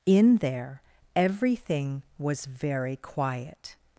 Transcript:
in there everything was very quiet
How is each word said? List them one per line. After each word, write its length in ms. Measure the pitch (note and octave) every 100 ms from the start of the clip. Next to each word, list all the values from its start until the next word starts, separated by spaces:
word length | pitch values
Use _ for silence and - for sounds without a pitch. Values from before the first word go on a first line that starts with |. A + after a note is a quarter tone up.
| -
in 300 | F#3+ A3+ A#3
there 440 | C#3 B2+ C3 C3+ _ _ _
everything 840 | F3+ F#3 G3+ B3+ A#3 - D3+ C#3 C3+ - -
was 300 | D3 D3 C3+
very 480 | B2+ D3+ C3+ B2+ C3+
quiet 800 | - - C3+ B2+ C3+ - - - _